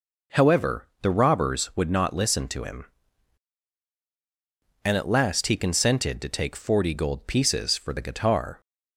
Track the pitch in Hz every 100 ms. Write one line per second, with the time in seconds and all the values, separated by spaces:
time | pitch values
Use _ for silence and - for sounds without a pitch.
0 | _ _ _ - 143 165 67 58 _ _
1 | 98 92 131 123 67 65 - - 85 95
2 | 92 82 107 - 65 65 53 - - _
3 | _ _ _ _ _ _ _ _ _ _
4 | _ _ _ _ _ _ _ _ 104 101
5 | 80 120 123 - - 107 92 85 120 127
6 | - 64 69 - 73 - - 107 90 76
7 | 71 69 - 123 135 - 55 - - 69
8 | 65 - 110 98 58 - _ _ _